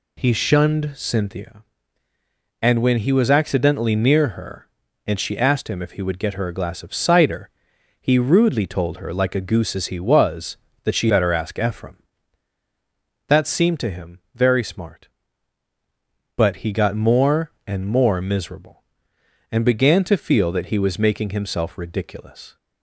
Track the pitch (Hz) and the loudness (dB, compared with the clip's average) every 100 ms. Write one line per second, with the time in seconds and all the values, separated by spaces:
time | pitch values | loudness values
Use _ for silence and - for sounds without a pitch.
0 | _ - 127 113 - 147 151 151 147 139 | _ -2 0 0 2 2 2 0 -4 -8
1 | - 113 101 98 98 107 _ _ _ _ | -4 -2 -2 -8 -14 -20 _ _ _ _
2 | _ _ _ _ _ _ 120 117 123 120 | _ _ _ _ _ _ 2 4 2 0
3 | 110 135 120 143 151 135 143 143 117 107 | 2 2 4 2 2 2 2 2 0 2
4 | 120 151 139 92 - - _ _ _ _ | 4 4 2 -4 -14 -16 _ _ _ _
5 | - 104 - 101 131 143 - 92 87 - | -4 -4 -4 -2 0 0 -4 -6 -6 -6
6 | 95 92 104 95 90 87 87 85 87 - | -6 -2 -4 -2 -6 -4 -6 -6 -10 -4
7 | - 175 147 82 - _ _ _ _ _ | 2 4 4 0 -10 _ _ _ _ _
8 | - 127 123 185 233 113 95 - 85 85 | 0 2 4 4 4 2 -2 -2 -4 -4
9 | 85 90 95 98 92 113 113 98 - 90 | -6 -2 -2 -2 0 0 0 -4 -6 -6
10 | 95 151 95 82 - - _ _ - - | 2 2 2 -2 -12 -16 _ _ -4 0
11 | 113 101 87 82 82 - 117 - 76 - | 2 2 2 -2 -4 -4 -4 -4 -16 -20
12 | _ _ _ _ _ _ _ _ _ _ | _ _ _ _ _ _ _ _ _ _
13 | _ _ _ 151 147 - 170 170 107 87 | _ _ _ 2 2 0 0 0 -4 -6
14 | 85 87 _ 113 127 127 113 - 82 - | -14 -18 _ 0 2 2 -2 -10 -14 -16
15 | _ _ _ _ _ _ _ _ _ _ | _ _ _ _ _ _ _ _ _ _
16 | _ _ _ - 104 92 110 101 104 104 | _ _ _ 0 0 2 -4 0 0 2
17 | 110 120 139 156 160 _ - 98 98 123 | 2 4 2 0 -2 _ -8 -6 -2 2
18 | 123 90 95 98 90 87 92 - _ _ | 2 0 -2 -4 -4 -14 -18 -20 _ _
19 | _ _ _ _ _ 113 117 113 135 180 | _ _ _ _ _ 0 0 2 4 4
20 | 180 202 - 127 87 87 87 104 98 90 | 2 -2 2 2 2 -2 -2 0 0 2
21 | 107 104 107 104 101 87 82 - 87 92 | 0 0 -4 -4 -4 -4 -4 -6 -6 -6
22 | - - - - - _ _ _ | -8 -14 -18 -20 -20 _ _ _